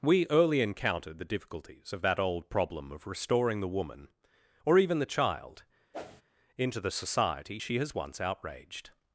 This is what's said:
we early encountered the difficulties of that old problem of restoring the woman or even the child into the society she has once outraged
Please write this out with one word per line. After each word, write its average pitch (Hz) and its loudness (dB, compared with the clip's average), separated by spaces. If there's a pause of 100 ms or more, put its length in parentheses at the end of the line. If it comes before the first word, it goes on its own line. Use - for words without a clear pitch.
we 170 6
early 156 6
encountered 92 -2
the 85 -6
difficulties - -8
of 95 -8
that 92 2
old 90 0
problem 80 -2
of 76 -14
restoring 117 0
the 95 -2
woman 73 -4 (580)
or 170 8
even 175 4
the 143 2
child - -2 (960)
into 127 -2
the 92 -2
society 98 -2
she 120 -2
has 147 -4
once 76 -6
outraged 78 -8 (240)